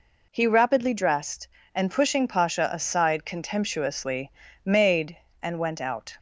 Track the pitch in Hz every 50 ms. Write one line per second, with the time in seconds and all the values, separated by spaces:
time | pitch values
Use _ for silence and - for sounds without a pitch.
0 | _ _ _ _ _ _ _ - 233 233 214 226 240 240 277 262 233 254 240 196
1 | 190 170 147 143 147 - - - - _ _ - _ _ _ 190 190 190 - -
2 | 285 277 - 277 262 240 - 185 175 165 - - 160 - - 165 - - - 175
3 | 170 160 156 156 - - 175 170 160 - 202 208 208 - - 160 143 139 139 -
4 | - 135 131 127 135 135 _ - - - - _ _ 190 196 214 208 196 180 165
5 | 156 156 170 - _ _ _ _ - 170 170 165 165 160 160 151 131 131 123 110
6 | _ - - -